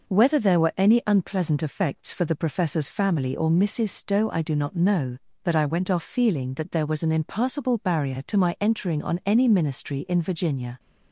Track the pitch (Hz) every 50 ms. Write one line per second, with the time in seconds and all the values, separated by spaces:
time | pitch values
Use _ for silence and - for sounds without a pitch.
0 | _ _ 190 190 233 269 311 285 208 202 180 170 160 160 - - 196 208 226 240
1 | - - 208 196 - - - 190 175 - 151 143 165 147 - - 196 143 - _
2 | - - - - 170 151 165 - - 151 - - 170 156 - 165 147 - - -
3 | 196 196 175 147 131 127 131 - 160 160 165 175 196 208 - - 226 202 - -
4 | - - 196 202 220 220 180 165 156 - 151 147 147 147 - 165 170 196 208 170
5 | 135 127 123 - _ - - _ _ 175 160 156 151 139 160 175 185 - 185 170
6 | - - - 254 247 233 175 135 127 127 135 - 160 - - 165 151 147 156 151
7 | 165 160 160 160 156 - - 202 240 262 - 294 233 254 247 214 _ 185 170 156
8 | 143 135 131 131 - - - 196 185 175 - _ 208 214 220 - - 180 160 147
9 | - - 165 180 _ 196 214 240 262 247 214 185 156 143 131 - - - 139 135
10 | - - 180 175 160 190 175 - 180 160 139 131 123 120 120 - _ _ _ _
11 | _ _